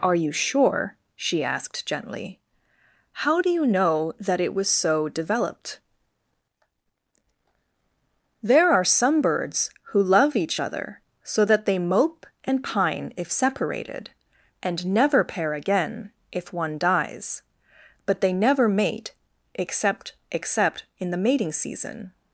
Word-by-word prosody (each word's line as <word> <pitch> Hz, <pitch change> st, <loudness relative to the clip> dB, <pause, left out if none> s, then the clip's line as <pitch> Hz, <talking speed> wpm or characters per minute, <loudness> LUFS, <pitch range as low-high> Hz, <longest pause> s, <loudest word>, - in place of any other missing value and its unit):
"Are 180 Hz, -1 st, +4 dB
you 160 Hz, -3 st, 0 dB
sure?" 275 Hz, -, +1 dB, 0.2 s
she -, -, -1 dB
asked 485 Hz, 0 st, -4 dB
gently. -, -, -7 dB, 0.8 s
"How 310 Hz, +4 st, +2 dB
do 365 Hz, -1 st, +2 dB
you 330 Hz, -5 st, +1 dB
know 165 Hz, -7 st, +2 dB
that 185 Hz, -3 st, -1 dB
it -, -, 0 dB
was 195 Hz, 0 st, -2 dB
so 155 Hz, -5 st, +3 dB
developed? 165 Hz, +9 st, -4 dB, 2.6 s
There 295 Hz, +11 st, +6 dB
are 185 Hz, -, +5 dB
some 260 Hz, -, +5 dB
birds -, -, 0 dB, 0.2 s
who 200 Hz, -, +3 dB
love 200 Hz, +10 st, +5 dB
each 315 Hz, -, -1 dB
other -, -, -6 dB, 0.2 s
so 215 Hz, -, +1 dB
that 215 Hz, 0 st, +3 dB
they 195 Hz, -2 st, +2 dB
mope 210 Hz, -, 0 dB, 0.2 s
and 265 Hz, 0 st, -1 dB
pine 195 Hz, -7 st, -1 dB
if 175 Hz, -1 st, -7 dB
separated, 260 Hz, +9 st, -2 dB, 0.5 s
and 180 Hz, -1 st, -4 dB
never 260 Hz, +9 st, +4 dB
pair 160 Hz, -5 st, -4 dB
again 200 Hz, +7 st, -2 dB, 0.2 s
if 180 Hz, +1 st, -8 dB
one 160 Hz, -3 st, -4 dB
dies, 180 Hz, +3 st, -1 dB, 0.6 s
but 195 Hz, -1 st, -1 dB
they 190 Hz, -1 st, +3 dB
never 235 Hz, +5 st, +3 dB
mate 205 Hz, +1 st, -1 dB, 0.4 s
except -, -, -2 dB, 0.2 s
except -, -, -1 dB
in 185 Hz, -2 st, -5 dB
the 175 Hz, 0 st, -3 dB
mating 230 Hz, -, +1 dB
season. 195 Hz, +5 st, -6 dB
195 Hz, 130 wpm, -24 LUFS, 175-260 Hz, 2.6 s, There